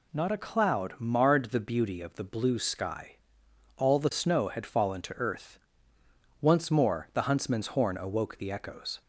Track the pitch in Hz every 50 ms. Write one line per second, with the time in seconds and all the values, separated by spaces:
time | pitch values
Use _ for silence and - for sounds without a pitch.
0 | _ _ - 147 165 190 214 202 - - - 226 214 185 135 101 92 92 - -
1 | 117 117 120 120 127 139 143 143 127 107 123 120 104 - 117 120 117 101 92 87
2 | 85 85 _ - 101 95 - 113 120 127 123 107 - - - - 101 87 78 76
3 | - - - _ _ _ _ _ _ _ _ _ _ _ _ - 135 135 139 143
4 | 147 147 - - - 175 175 147 104 92 - 117 107 - - 117 104 98 95 92
5 | - - - - 123 110 90 - - - - _ _ _ _ _ _ _ _ _
6 | _ _ _ _ _ _ _ _ 135 151 170 165 165 - 156 156 135 107 87 80
7 | 76 - _ 123 - 131 139 135 - - 123 110 104 - - 135 123 98 92 92
8 | 92 95 98 110 110 - - - 98 98 98 101 - - - 82 - - - -
9 | _